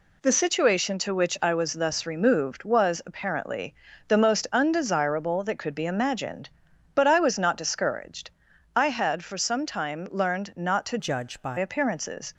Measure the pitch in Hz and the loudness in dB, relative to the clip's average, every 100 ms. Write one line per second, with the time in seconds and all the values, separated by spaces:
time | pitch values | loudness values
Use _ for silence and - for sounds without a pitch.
0 | _ _ 269 226 349 - 269 185 - 190 | _ _ 2 2 2 4 4 4 0 -4
1 | - 190 175 - 170 170 165 160 165 156 | -2 0 0 2 0 2 -2 -2 -2 -2
2 | 165 160 226 202 135 - 214 233 190 170 | -6 2 4 4 0 -6 0 4 4 0
3 | - - 196 156 - 110 90 _ - - | -8 -8 -4 -4 -4 -6 -8 _ -20 -20
4 | - 214 220 208 - 240 302 330 254 165 | 2 4 6 4 0 2 2 2 0 0
5 | 147 151 160 175 202 185 156 147 165 190 | 2 0 -2 -2 -2 -4 -6 -4 -4 0
6 | 262 247 127 85 - _ _ _ _ - | -2 -2 -6 -10 -16 _ _ _ _ 2
7 | 277 320 302 208 175 - 160 - 165 113 | 6 6 4 2 0 0 -6 -2 -2 -2
8 | - - - _ _ _ _ 233 294 240 | -10 -16 -18 _ _ _ _ 0 0 0
9 | 180 160 170 185 - 240 302 202 151 156 | 0 -2 -6 -6 -2 -2 -4 -4 -4 -6
10 | 185 196 185 180 202 - 175 196 - 240 | -8 -2 0 -2 -6 -6 -2 -2 -2 -6
11 | 165 131 123 - 135 127 185 294 269 165 | -2 -4 -4 -8 -6 -4 -4 0 -2 -2
12 | - 85 - | -8 -10 -12